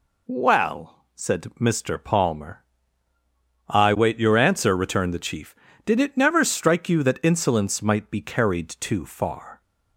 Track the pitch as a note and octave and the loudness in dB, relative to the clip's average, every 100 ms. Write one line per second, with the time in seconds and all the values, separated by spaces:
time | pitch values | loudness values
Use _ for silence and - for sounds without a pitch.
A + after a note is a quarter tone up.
0 | _ _ - B3+ B3 F#3 E2 D#2 D#2+ _ | _ _ -10 -2 2 2 0 -6 -16 _
1 | _ - - F#2 A2 _ A#2 A2 - D#2 | _ -12 -4 -4 -4 _ 0 0 -6 -8
2 | - G#2+ F2+ D2+ D2+ - _ _ _ _ | 0 2 2 -2 -12 -18 _ _ _ _
3 | _ _ _ _ _ _ - G#2 G#2 G#2 | _ _ _ _ _ _ -2 2 4 4
4 | A2+ A2+ A2 A2 D3 F#3+ A2 F#2 F#2 G2+ | 2 2 2 4 4 2 0 0 0 -2
5 | F2+ F2 - D#2+ D2 _ _ _ - A3+ | -2 -4 -8 -12 -14 _ _ _ -2 0
6 | C#4 - C#4+ E4+ C4 - D#3+ E3 - E3 | 0 2 2 2 0 0 0 0 0 0
7 | C3 B2+ E3 E3 - A#2 G2 - G#2 G#2+ | 2 0 0 0 0 0 0 -2 0 -2
8 | - G#2+ - - A2 F2 D#2+ - - G2+ | -2 -10 -6 -2 0 -2 -6 -12 -6 -6
9 | D2 - F2 D2+ - - _ _ _ | -6 -6 -6 -6 -16 -20 _ _ _